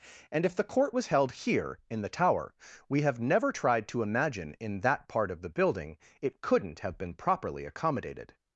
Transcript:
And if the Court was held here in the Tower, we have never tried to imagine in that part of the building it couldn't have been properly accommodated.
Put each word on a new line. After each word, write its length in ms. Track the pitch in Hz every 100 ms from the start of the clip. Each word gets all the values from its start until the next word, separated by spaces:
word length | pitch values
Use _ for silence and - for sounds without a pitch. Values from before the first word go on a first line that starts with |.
| - - -
And 160 | 151 175
if 80 |
the 80 | -
Court 320 | - 262 277
was 140 | 247 -
held 240 | 147 131
here 460 | - - 139 73 65 _
in 100 | 110
the 80 | 101
Tower, 460 | - 175 98 67 _ - - _
we 140 | 139
have 180 | 147 123
never 320 | 120 202 277
tried 380 | - 139 117 107
to 160 | 123
imagine 520 | 104 113 151 107 76 -
in 220 | 110 98
that 260 | 123 147 -
part 240 | 113 101
of 100 | 85
the 80 | 90
building 480 | 113 185 101 76 78 _ _
it 220 | 139 _
couldn't 380 | - 247 98 -
have 180 | 98 -
been 160 | 90
properly 500 | 82 - 185 95 71
accommodated. 720 | 71 - 160 127 76 69 58 _ _